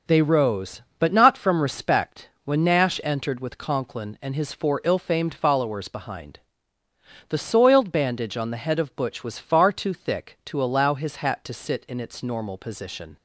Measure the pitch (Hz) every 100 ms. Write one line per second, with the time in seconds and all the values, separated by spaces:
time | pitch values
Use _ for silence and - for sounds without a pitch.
0 | - 160 151 160 135 101 95 - _ _
1 | 165 202 247 - 196 170 139 - - 127
2 | - - - _ - 147 170 175 180 -
3 | 147 143 143 123 127 - - 139 127 120
4 | 104 - 135 139 147 - 151 143 165 185
5 | - 165 165 - 151 139 117 104 95 104
6 | 98 92 76 - _ _ _ _ _ _
7 | _ - _ 151 - 226 254 269 202 156
8 | 135 120 113 117 113 117 139 160 147 -
9 | 120 - 120 - - 160 190 - 202 180
10 | - 95 - _ - 147 127 135 139 143
11 | 151 - 143 - - 120 - 131 - 123
12 | 117 - 123 117 107 95 - 107 92 -
13 | 82 80